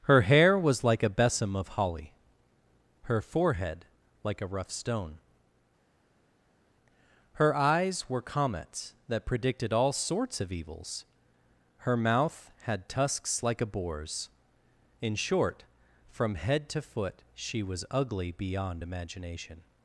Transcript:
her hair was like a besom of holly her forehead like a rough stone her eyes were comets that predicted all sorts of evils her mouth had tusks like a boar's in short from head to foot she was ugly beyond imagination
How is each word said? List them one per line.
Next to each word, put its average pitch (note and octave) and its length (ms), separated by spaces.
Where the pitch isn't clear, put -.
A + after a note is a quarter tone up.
her C#3 160
hair D3+ 360
was D#3 260
like A2+ 200
a A2 60
besom G#2+ 460
of G2 140
holly E2 440
her A2+ 180
forehead F#2+ 640
like G#2 180
a G2+ 60
rough F#2 240
stone F#2 480
her D3+ 200
eyes E3 540
were B2 140
comets - 720
that A2+ 160
predicted B2 480
all B2+ 200
sorts G#3 480
of F#2 100
evils - 540
her B2 180
mouth A#2+ 540
had G2+ 260
tusks - 560
like A#2 180
a A#2+ 60
boar's E2+ 640
in A2 140
short B2 500
from G#2+ 280
head C#3 340
to D3+ 100
foot - 420
she - 280
was F#2 280
ugly A2 400
beyond F#2 540
imagination F2 800